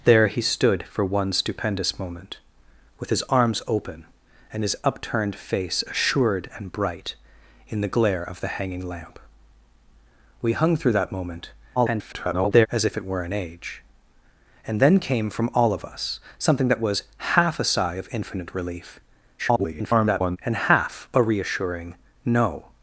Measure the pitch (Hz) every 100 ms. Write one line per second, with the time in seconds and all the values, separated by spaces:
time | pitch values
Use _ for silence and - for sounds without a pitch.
0 | - 113 107 - - - 120 95 - -
1 | 95 101 95 92 - 98 110 98 90 -
2 | 90 87 92 - _ _ _ - - _
3 | - 107 - 131 117 107 - 107 - 80
4 | - _ _ - - 107 104 - 139 -
5 | - 113 104 95 - 104 90 - - -
6 | - 143 120 95 - - 95 - 95 87
7 | - - - - - - - 107 101 120
8 | 110 90 87 90 95 - 95 90 90 85
9 | 73 - - - - - _ _ _ -
10 | _ _ _ _ 117 107 165 160 127 104
11 | 90 95 90 85 - - - 127 123 110
12 | - - 90 90 98 117 110 117 101 104
13 | 95 95 87 101 87 85 - - - _
14 | _ _ _ _ _ _ - 107 139 190
15 | - 123 107 - 117 123 120 95 - -
16 | - - - - - 139 127 117 110 101
17 | - - - 175 170 156 113 - 90 90
18 | - 117 - 98 87 92 87 87 - -
19 | _ _ _ _ - 120 82 78 104 113
20 | 107 98 110 90 - 107 - 143 - -
21 | - 131 113 104 - - 92 87 85 -
22 | _ _ 123 120 110 76 - _